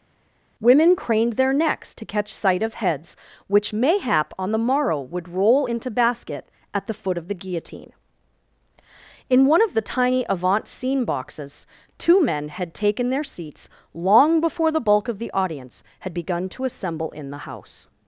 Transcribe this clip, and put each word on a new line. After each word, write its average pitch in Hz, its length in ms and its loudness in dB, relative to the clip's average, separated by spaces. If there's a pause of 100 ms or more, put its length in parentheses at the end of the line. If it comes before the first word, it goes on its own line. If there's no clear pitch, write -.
(600)
Women 302 360 6
craned 226 380 0
their 262 200 2
necks - 400 -2
to - 120 -10
catch 208 280 -4
sight 185 300 0
of 226 100 -4
heads 165 420 -2 (300)
which 202 260 2
mayhap 240 640 0
on 190 120 -4
the 220 80 0
morrow 233 420 0
would 165 280 -8
roll 214 380 2
into 240 280 -4
basket 226 540 -2 (280)
at 196 140 -4
the 214 60 -4
foot 185 240 -4
of 170 100 -8
the 185 80 -4
guillotine. 175 560 -8 (1400)
In 262 180 6
one 311 140 4
of 403 120 2
the 233 80 0
tiny 254 480 0
avant 185 400 0
scene 262 340 0
boxes 143 640 -4 (320)
two 370 240 4
men 151 260 0
had 165 260 -6
taken 214 360 0
their 269 140 -2
seats - 440 -6 (260)
long 226 460 4
before 320 320 0
the 294 100 0
bulk 208 280 2
of 208 100 -6
the 226 140 -6
audience 156 500 -4 (180)
had 175 140 -6
begun 175 360 -2
to 262 160 -4
assemble 165 460 -2
in 139 200 -10
the 143 140 -10
house. - 420 -10 (200)